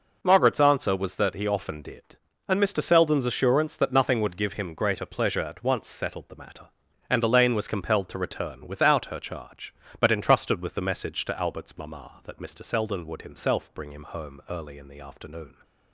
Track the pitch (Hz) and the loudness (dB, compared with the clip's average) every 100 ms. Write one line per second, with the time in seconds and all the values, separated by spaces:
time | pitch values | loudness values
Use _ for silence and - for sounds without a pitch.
0 | _ _ 185 190 123 - 143 143 - 98 | _ _ 4 8 6 6 6 6 2 0
1 | 92 - 98 90 104 101 - 78 69 - | 0 0 0 2 0 0 -2 -8 -10 -14
2 | _ - _ _ - 190 202 - - 170 | _ -20 _ _ -2 0 2 0 4 6
3 | 156 151 123 - 127 135 156 - 143 131 | 6 4 2 2 4 4 0 -2 2 2
4 | 131 120 104 90 104 - 92 80 107 95 | 4 2 0 0 -4 -2 -6 -2 -2 -2
5 | 98 - 110 95 78 76 123 123 - - | -6 -2 0 0 -4 -4 -2 -2 -4 -4
6 | 87 87 - - - - - _ _ _ | -6 -6 -14 -16 -16 -18 -20 _ _ _
7 | _ 120 113 123 123 113 - 104 - 107 | _ 2 4 6 4 2 -2 -4 2 0
8 | 92 95 90 - 85 67 76 95 151 143 | 0 -6 -6 -4 -6 -8 -10 0 2 2
9 | - 80 - 76 60 - - _ - - | -2 -10 -8 -12 -12 -16 -16 _ -20 -2
10 | 110 107 - 131 - 92 87 - 92 90 | 2 2 4 2 4 -2 -2 -4 -2 -2
11 | 85 - - 80 87 80 - - 78 76 | -4 -4 -6 -2 -4 -4 -12 -12 -12 -12
12 | - - - - 82 - 85 113 110 95 | -14 -16 -16 -10 -12 -10 -4 -2 -2 -4
13 | 80 80 78 71 135 120 - - 73 73 | -4 -10 -10 -4 0 0 -2 -12 -10 -12
14 | 73 85 76 69 - 87 76 71 69 71 | -10 -10 -10 -14 -8 -8 -8 -14 -16 -14
15 | 71 - 78 82 76 - _ _ _ | -16 -14 -12 -12 -12 -18 _ _ _